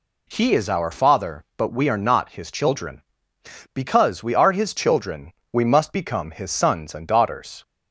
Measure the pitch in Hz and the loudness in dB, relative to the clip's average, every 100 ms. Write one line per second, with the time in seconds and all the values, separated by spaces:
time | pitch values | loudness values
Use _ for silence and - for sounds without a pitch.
0 | _ _ _ - 247 160 104 87 82 - | _ _ _ -2 2 2 2 -2 -2 2
1 | 135 135 92 76 _ - 110 117 143 104 | 4 4 0 -10 _ -4 -4 0 0 0
2 | 107 120 - - 85 - 143 143 80 65 | 2 2 0 -12 -12 -2 -2 -2 -8 -12
3 | _ _ _ _ - - - - 135 233 | _ _ _ _ -20 -20 -12 -10 0 2
4 | 160 90 113 117 170 185 214 - - 135 | 2 0 -2 2 2 2 -4 0 2 2
5 | 98 78 71 _ _ 120 117 143 156 196 | -2 -10 -12 _ _ 0 4 4 2 -6
6 | 175 110 80 - 95 - 165 90 78 78 | -4 -6 -6 -10 -8 0 0 0 -6 -12
7 | 82 110 113 69 - - _ _ _ | 0 2 2 -2 -14 -20 _ _ _